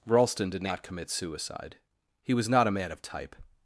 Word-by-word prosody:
Ralston 115 -3 +4
did 95 0 -6
not 95 -2 -3
commit 85 -3 -10
suicide. - - -5 0.5
He 130 - +1
was 120 -2 +2
not 125 -2 +7
a - - +2
man 95 -3 -2
of 80 - -11
type. - - -10
100 Hz, 195 wpm, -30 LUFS, 95-120 Hz, 0.5 s, not